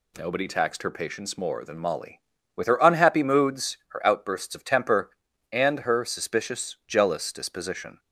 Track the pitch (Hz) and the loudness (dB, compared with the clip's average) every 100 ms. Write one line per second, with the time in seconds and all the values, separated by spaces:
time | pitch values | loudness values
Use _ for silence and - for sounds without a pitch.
0 | _ - 82 90 95 95 80 - 92 - | _ -10 -6 -4 -2 0 0 -2 -8 -6
1 | 80 - 101 - 87 62 64 78 85 80 | -8 -8 -10 -6 -4 -4 -8 -6 -4 -4
2 | 58 - _ _ _ - 110 123 160 165 | -8 -18 _ _ _ -4 0 6 6 8
3 | 165 160 135 143 135 135 - - _ - | 4 4 2 4 4 0 -8 -8 _ 0
4 | 104 104 - 92 - - - 131 123 104 | 2 2 -2 -6 -6 -12 0 0 4 0
5 | 92 _ _ _ _ 117 139 143 123 120 | 0 _ _ _ _ 0 0 0 0 -2
6 | 120 - - 113 - 123 - - _ 107 | -2 -8 -2 -2 -2 -8 -8 -14 _ 2
7 | 101 78 - - - - 90 87 - - | 2 0 -6 -8 -10 -8 -8 -8 -10 -18
8 | _ | _